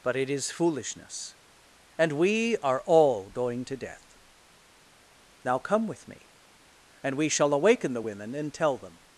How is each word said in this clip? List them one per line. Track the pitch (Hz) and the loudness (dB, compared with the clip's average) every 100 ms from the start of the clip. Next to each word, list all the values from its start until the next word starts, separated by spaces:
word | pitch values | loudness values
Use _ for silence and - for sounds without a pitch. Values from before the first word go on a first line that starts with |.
But | 127 | -2
it | 127 131 | -2 -2
is | 143 - | -4 -6
foolishness, | - 170 139 104 87 - - - - - - - - - - | 0 0 0 -8 -12 -16 -16 -16 -18 -20 -20 -20 -20 -16 -2
and | 165 | 0
we | 143 185 220 233 226 | 2 2 2 0 0
are | 139 131 | 0 -2
all | - 160 147 110 98 | 4 6 6 4 -4
going | 123 123 120 | -4 -4 -4
to | 127 131 | -8 -10
death. | 101 80 - - - - - - - - - - - - - - | -10 -14 -20 -20 -20 -20 -20 -20 -20 -20 -20 -20 -20 -20 -20 -10
Now | 123 131 | -4 -4
come | - 214 220 | 0 -2 -2
with | 139 - | -8 -16
me, | 101 - - - - - - - - | -20 -20 -20 -20 -20 -20 -20 -20 -8
and | 139 | -4
we | 135 156 | -2 0
shall | - 147 | 2 4
awaken | 143 185 247 160 | 4 4 4 2
the | 120 | -4
women | 110 101 107 | -6 -8 -10
and | 139 151 | -8 -8
tell | - 156 123 | -2 -2 -2
them." | 92 82 - | -10 -20 -20